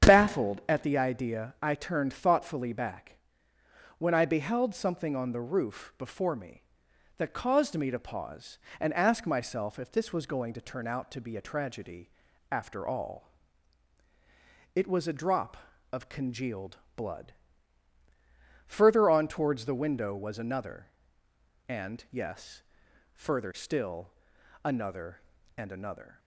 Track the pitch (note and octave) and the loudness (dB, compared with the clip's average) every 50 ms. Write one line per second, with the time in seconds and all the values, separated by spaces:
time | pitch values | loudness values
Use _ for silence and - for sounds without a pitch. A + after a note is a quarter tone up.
0 | - - G3 G3+ G#3 G3+ - D3+ A#2 G2+ G2+ G2 - - D#3 D3 - D3 C#3+ C#3 | 12 12 12 12 10 6 2 0 0 0 -2 -2 0 0 0 0 2 2 2 2
1 | C3 C3 B2+ - C3 A#2 A2+ A2 A2 B2 - _ - D3+ D3 - - - F3+ D3+ | 2 0 0 -2 -2 -4 -2 -4 -6 -8 -8 _ -2 -2 -2 -4 -4 -4 -2 0
2 | C#3 C3+ - - - F#3 E3+ D#3+ - - D#3+ C3+ B2 A#2+ A2+ A#2 B2 G#2 F#2 - | 0 0 -2 2 4 4 4 4 2 -4 -6 -4 -4 -4 -4 -4 -4 -6 -6 -10
3 | _ - - _ _ _ _ _ _ _ _ _ _ _ _ - - - - _ | _ -20 -20 _ _ _ _ _ _ _ _ _ _ _ _ -20 -20 -20 -10 _
4 | D#3+ E3+ E3+ D#3+ E3 C#3 D#3+ D#3 C#3 E3 A#3 A#3+ B3+ A#3 G3 - - F#3+ F3 - | 0 2 4 4 4 4 2 0 2 0 0 2 0 0 -2 -2 -2 -2 -2 -2
5 | - D#3 C#3+ C3 B2+ B2 A#2 A#2+ A#2+ B2 E3+ G3 C#3 G#2+ G2 - - - _ _ | -2 -2 -2 -2 -2 -2 -4 -4 -4 0 0 0 0 0 -6 -10 -18 -18 _ _
6 | C3 - - - F#3+ F3+ D3+ A#2 F#2 - - - _ _ _ _ _ _ _ _ | -12 -12 -6 -2 -2 -2 -2 -2 -8 -14 -18 -20 _ _ _ _ _ _ _ _
7 | _ _ - - E3 - - - - B3 C4 D4 D4 - - E3 C#3+ C3 A#2+ A#2 | _ _ -4 -4 -4 -4 -4 -4 0 4 4 4 4 2 -2 -2 -2 -2 -2 -4
8 | - - A#2+ G2 E2 - D2+ - - - - _ _ - - - - - - E3+ | -6 -6 -8 -6 -6 -8 -12 -16 -18 -20 -20 _ _ -20 -6 -2 -2 0 2 4
9 | F3+ A3 A#3 - - F3 C#3+ B2 A#2+ - - A#2+ G#2 G#2+ - - B2+ - - A3+ | 4 4 2 2 0 0 0 0 -2 -4 -6 -4 -4 -4 -6 -8 -12 -2 -2 -2
10 | A3 - - E3+ C3+ - D3+ C3 A#2+ A#2 A2+ - - - - C3 A2+ A#2 A#2+ B2+ | -2 0 -4 -4 -4 -2 -4 -4 -4 -4 -6 -10 -12 -10 -8 -6 -6 -4 -4 -6
11 | - - - B2+ A2 A#2 A2+ G2+ - - - D3 C#3+ B2+ - A#2 F#2 G#2 F2 F2 | -6 -8 -12 -12 -10 -8 -8 -8 -8 -6 -6 -4 -4 -4 -8 -10 -12 -12 -14 -14
12 | E2+ _ _ _ _ _ _ _ _ _ C#3 A#2+ - - - G#2 E2 - B2+ A#2 | -16 _ _ _ _ _ _ _ _ _ -6 -6 -6 -8 -10 -6 -4 -4 -4 -4
13 | D#2 - - - - - _ _ _ _ _ _ _ _ _ _ _ _ _ _ | -6 -8 -10 -14 -18 -20 _ _ _ _ _ _ _ _ _ _ _ _ _ _
14 | _ _ _ _ _ _ - _ _ - - - - _ _ F3+ F#3+ F#3+ F#3 F3+ | _ _ _ _ _ _ -20 _ _ -20 -20 -20 -20 _ _ -2 0 2 0 0
15 | D3 E3 D#3 C3+ D#3 F#3 F#3+ E3 F#2+ - - - - - - _ _ _ - C3 | 0 -2 -4 -2 0 2 2 2 0 -4 -10 -20 -20 -20 -20 _ _ _ -8 -8
16 | - - - D3+ C3+ B2+ A#2 A2+ C3 B2 A2 F#2+ G2 F#2 - - _ _ _ - | -8 -10 -8 -6 -6 -4 -4 -4 -4 -4 -4 -6 -10 -12 -14 -20 _ _ _ -8
17 | A2+ G2 D#2+ - - - - _ _ _ _ _ _ _ _ _ _ _ _ _ | -6 -6 -6 -8 -12 -18 -20 _ _ _ _ _ _ _ _ _ _ _ _ _
18 | _ - _ _ _ _ _ _ - - - - - - - - G#3 A3 A3 A3+ | _ -20 _ _ _ _ _ _ -20 -20 -20 -20 -20 -14 4 8 8 8 10 8
19 | G#3+ F3+ D#3+ D#3 D#3 D3+ - - D#3 D3 C#3+ B2 A2+ C#3+ C3+ B2 D3 D3+ C#3+ A#2 | 8 8 8 6 4 0 0 0 0 2 0 0 -2 -4 -2 0 0 -2 0 -2
20 | A2 G2+ G2+ G2 G2+ G#2+ G#2 A2+ A2+ A#2 C3+ C3 G#2+ F#2 - - F#2 - _ _ | -2 -4 -4 -4 -6 -6 -6 -6 -4 -4 -4 -4 -4 -8 -14 -14 -18 -20 _ _
21 | _ _ _ _ _ _ _ _ _ _ _ _ _ - B2+ A2 F#2+ G2 A2+ A#2+ | _ _ _ _ _ _ _ _ _ _ _ _ _ -10 -8 -8 -6 -8 -10 -12
22 | - _ - B2 G2+ E2 F2+ - - - - - _ _ _ _ _ _ _ - | -14 _ -8 -6 -6 -6 -8 -12 -16 -20 -20 -20 _ _ _ _ _ _ _ -20
23 | _ _ _ - - - D3 B2+ A2+ F#2+ F2 - - - D#3+ C#3+ A2+ F#2 E2+ E2+ | _ _ _ -10 -2 -2 -2 0 -2 -6 -10 -10 -6 -4 -2 -2 -2 -2 -6 -8
24 | F2+ F2+ _ _ _ _ _ _ _ - - - - C#3 C3+ A#2+ G#2+ G2 F2 F#2 | -12 -14 _ _ _ _ _ _ _ -20 -20 -8 -4 -2 -2 -2 -4 -4 -6 -8
25 | E2+ F2 F2 - - - _ _ _ - _ - A2 G2 F#2+ F#2+ G2+ G2+ F2 - | -10 -12 -14 -16 -20 -20 _ _ _ -18 _ -12 -10 -10 -10 -10 -10 -10 -10 -10
26 | G2+ - - _ _ | -16 -20 -20 _ _